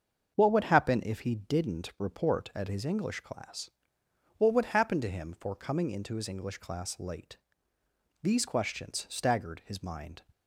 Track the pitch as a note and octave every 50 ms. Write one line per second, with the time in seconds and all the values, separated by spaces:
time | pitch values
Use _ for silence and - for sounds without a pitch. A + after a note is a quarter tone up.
0 | _ _ _ _ _ _ _ - G#3+ G#3+ A3 G#3+ G#3 - E3+ D3 - - B2+ A2+
1 | - A2 A2 - - B2 A#2 G#2+ G2 _ C#3 D#3+ E3 A2+ E2+ E2 F2 - - _
2 | G2+ F#2+ - - - D#3+ A2 - - - - - G2+ G2 G2+ G2 G#2+ D3 F#3+ A3
3 | F3 G#2+ G#2 - _ - - - - - - - - - _ _ _ _ _ _
4 | _ _ _ _ _ _ _ _ G#3+ A3 A3 B3 A3+ - - G#3 A3+ - F#3+ D#3
5 | A#2 G2 F#2 F#2 D#2 E2 E2+ _ - G2+ G2 _ - - C3+ D#3+ F3 C#3 G2 G2+
6 | G2 - A2+ A2 G#2+ - F#2+ F#2+ F2+ G2 F#2+ - - - F2+ F2 F2+ - - -
7 | - F2+ E2+ E2 - _ - _ _ _ _ _ _ _ _ _ _ _ _ _
8 | _ _ _ _ - F3+ A3+ B3 - - - B2 G#2+ - - - - - - -
9 | - - - - - B2+ A#2+ G#2+ F#2+ E2+ E2 - _ - G2+ F#2 - F2 D#2+ D2+
10 | D#2 D#2+ E2+ - _ _ _ _ _